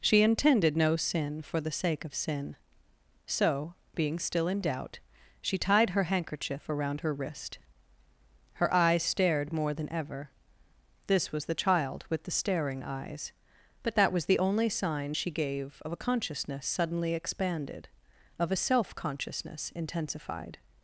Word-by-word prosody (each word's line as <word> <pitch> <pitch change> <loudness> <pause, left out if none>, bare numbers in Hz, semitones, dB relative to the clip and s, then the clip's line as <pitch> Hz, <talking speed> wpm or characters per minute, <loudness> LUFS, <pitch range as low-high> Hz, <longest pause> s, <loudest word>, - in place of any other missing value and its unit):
She 210 0 +8
intended 220 - +5
no 160 0 +4
sin 155 -2 -1
for 160 +2 -2
the 155 +1 -3
sake 160 0 -1
of 155 -4 -9
sin; 145 -4 -3 0.7
so, 150 +5 +1 0.2
being 155 0 0
still 170 -1 0
in 190 +3 0
doubt, 155 -9 -3 0.5
she 190 - 0
tied 205 +3 +5
her 195 +1 +2
handkerchief 155 -6 -3
around 145 -1 -2
her 155 -2 0
wrist. 140 -1 -7 0.9
Her - - +1
eyes 170 -2 +5
stared 165 -4 +2
more 150 -2 0
than 155 0 -4
ever, 145 -3 -5 0.8
this 190 -3 +3
was 150 -1 -3
the 165 - -2
child 170 -6 +1
with 160 -1 -2
the - - -8
staring 150 -9 0
eyes, 135 +3 -7 0.5
but 230 -2 -2
that 200 -3 +6
was 175 -4 0
the 190 - +4
only 205 +5 +3
sign 150 -7 -1
she 165 +4 -1
gave 140 -3 -4
of 155 - -6
a 170 - -4
consciousness 150 - -2
suddenly 170 -1 0
expanded, 165 -2 -3 0.5
of 170 +2 0
a - - +3
self 250 +1 +2
consciousness 150 +1 -5
intensified. 155 - -5
160 Hz, 155 wpm, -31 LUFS, 145-180 Hz, 0.9 s, She